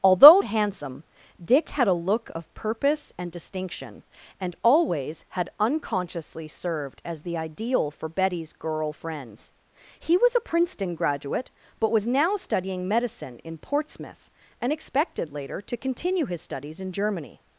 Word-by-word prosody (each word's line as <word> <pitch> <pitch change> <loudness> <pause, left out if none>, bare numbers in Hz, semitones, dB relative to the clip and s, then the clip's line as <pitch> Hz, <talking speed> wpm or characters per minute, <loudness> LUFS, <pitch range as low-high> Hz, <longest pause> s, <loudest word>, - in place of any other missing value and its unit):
Although 280 - +12
handsome, 200 - -1 0.4
Dick 260 - +3
had 255 -6 +2
a 190 - +5
look 195 +7 -1
of 165 -1 -9
purpose 280 +8 0
and 175 -1 -5
distinction 185 +2 -6 0.4
and 180 -2 -4
always 175 - +3
had 180 -2 -3
unconsciously 185 - -2
served 155 -3 -4
as 165 -3 -6
the 170 +1 -5
ideal 160 - -1
for 160 +2 -7
Betty's 175 -2 -1
girl 155 -1 -3
friends. 150 -8 -8 0.5
He 340 +2 +3
was 485 +3 +4
a - - +4
Princeton 335 - 0
graduate, 145 - -2 0.3
but 220 - +2
was 220 -1 +2
now 300 +11 +3
studying 185 - -2
medicine 225 - -1
in 165 -1 -10
Portsmouth 295 - -4 0.3
and 250 +5 0
expected 290 - -1
later 145 +4 -6
to 240 - -4
continue 310 +6 0
his 175 -3 -3
studies 155 +4 -6
in 185 -1 -5
Germany. 200 -5 -3
185 Hz, 145 wpm, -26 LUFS, 160-245 Hz, 0.5 s, Although